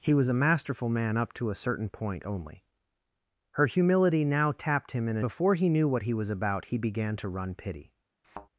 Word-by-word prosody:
He 150 -2 +4
was 135 -3 +4
a 125 +2 +2
masterful 140 -6 +2
man 115 -1 0
up 115 0 -1
to 115 -3 -3
a - - -6
certain 115 -1 -2
point 100 -3 -7
only. 90 -7 -8 0.9
Her 145 0 +4
humility 180 0 +4
now 150 +1 +3
tapped 145 -2 -2
him 115 -3 -2
in 110 - -2
a 110 - -1
before 170 - +2
he 180 0 +2
knew 155 -2 +3
what 125 -4 0
he 120 +2 -2
was 110 -2 -3
about 100 -1 -2
he 120 - -2
began 110 -1 -3
to 105 - -7
run 95 0 -6
pity. - - -11
120 Hz, 210 wpm, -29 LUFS, 105-150 Hz, 0.9 s, He